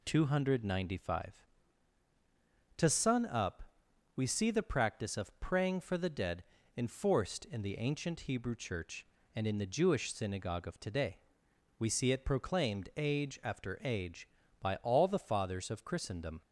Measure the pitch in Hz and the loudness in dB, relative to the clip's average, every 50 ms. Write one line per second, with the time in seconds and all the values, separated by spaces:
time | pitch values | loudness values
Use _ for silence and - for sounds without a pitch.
0 | _ - - 151 160 131 147 143 135 135 135 123 110 98 92 95 92 87 95 90 | _ 2 4 4 4 6 4 2 4 4 2 2 2 0 0 0 0 0 -2 -4
1 | - - 87 82 85 - - - - _ _ _ _ _ _ _ _ _ _ _ | -2 -2 -2 -2 -2 -8 -12 -18 -20 _ _ _ _ _ _ _ _ _ _ _
2 | _ _ _ _ _ _ _ _ _ _ _ _ _ _ - - 170 156 - - | _ _ _ _ _ _ _ _ _ _ _ _ _ _ 0 4 4 4 4 6
3 | - 226 233 247 240 214 - 117 101 90 - - - - _ _ _ _ _ _ | 4 4 4 4 2 0 0 0 0 0 -2 -6 -18 -18 _ _ _ _ _ _
4 | _ _ _ - 131 123 - - 220 233 214 226 185 - - 139 117 107 - - | _ _ _ -2 -2 0 0 2 2 2 2 0 -2 0 2 2 2 2 2 -4
5 | 113 101 - 113 101 - _ _ - - 180 185 185 185 185 185 - - 185 170 | -6 -4 -4 -4 -6 -6 _ _ -4 0 2 2 2 2 0 -2 -2 -2 -2 -2
6 | 175 175 147 - 98 87 87 87 - _ _ _ _ _ _ - 120 113 - - | -2 -2 -2 0 -2 -2 -2 -4 -8 _ _ _ _ _ _ -4 -4 -4 -4 0
7 | - 202 185 127 101 - - - - - 151 113 98 101 98 - 110 127 151 - | 2 4 4 4 4 0 -6 -12 -10 -8 -6 -4 -2 -2 -2 -2 -2 -2 -2 -2
8 | - 170 165 - - - 131 120 123 123 117 - - - 92 85 80 - - - | -4 -6 -6 -6 -4 -4 -4 -2 -2 -4 -6 -6 -6 -6 -6 -6 -6 -8 -12 -14
9 | - _ _ _ _ _ _ 113 110 110 107 104 104 95 95 143 170 185 156 110 | -14 _ _ _ _ _ _ -2 0 0 0 0 -2 -4 0 2 4 4 4 4
10 | - - - - 113 101 98 98 - 92 87 87 - - - - - 110 98 135 | 0 -6 -6 -4 -4 -4 -4 -4 -2 -2 -4 -2 -4 -6 -10 -8 -10 -4 -2 0
11 | 139 95 - - _ _ _ _ _ _ _ _ _ _ _ _ 117 110 - - | -2 -2 -4 -10 _ _ _ _ _ _ _ _ _ _ _ _ 0 0 0 2
12 | 135 123 131 131 - - 143 127 - - 185 185 156 110 101 98 95 - - 151 | 2 2 0 0 0 -2 -2 -2 -2 -2 0 0 0 0 0 -4 -6 -6 -6 -4
13 | 151 147 147 143 143 135 - - - 117 101 - - 98 87 - - 135 117 101 | -2 0 0 0 -2 -4 -8 -6 -6 -6 -6 -4 -6 -8 -8 -4 -2 -2 -2 -2
14 | 90 87 82 - - _ _ _ _ _ _ _ - 95 95 - - 120 123 143 | -2 -4 -8 -12 -18 _ _ _ _ _ _ _ -2 -2 -2 -2 0 2 4 4
15 | 175 190 202 185 - - 110 101 95 90 92 92 - - 113 - _ - - 170 | 4 4 2 -4 -2 0 0 0 0 0 -2 -6 -4 -6 -6 -8 _ -6 -4 -4
16 | - - 95 85 80 82 80 80 _ _ | -4 -6 -6 -6 -6 -6 -8 -10 _ _